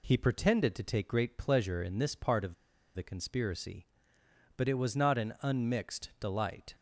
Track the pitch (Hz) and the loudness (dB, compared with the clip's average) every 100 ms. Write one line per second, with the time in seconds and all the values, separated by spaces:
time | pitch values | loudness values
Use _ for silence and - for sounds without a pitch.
0 | - 127 127 - 196 226 139 95 101 113 | 2 4 4 4 2 4 2 0 -2 -2
1 | - 117 120 - - 135 95 87 90 98 | 0 0 0 -4 2 2 2 -2 -2 -2
2 | 139 - - 113 95 85 _ _ _ 95 | -2 -2 0 0 0 -8 _ _ _ -12
3 | - 92 - 123 110 85 - 92 - _ | -8 -8 -4 -2 -2 -4 -8 -12 -16 _
4 | _ _ _ _ _ - 131 131 127 135 | _ _ _ _ _ -2 0 2 0 4
5 | 143 127 107 - 139 135 117 120 90 - | 4 4 0 -4 -2 0 2 0 -2 -10
6 | - - 104 98 104 - - - | -12 -6 -4 0 -2 -4 -18 -18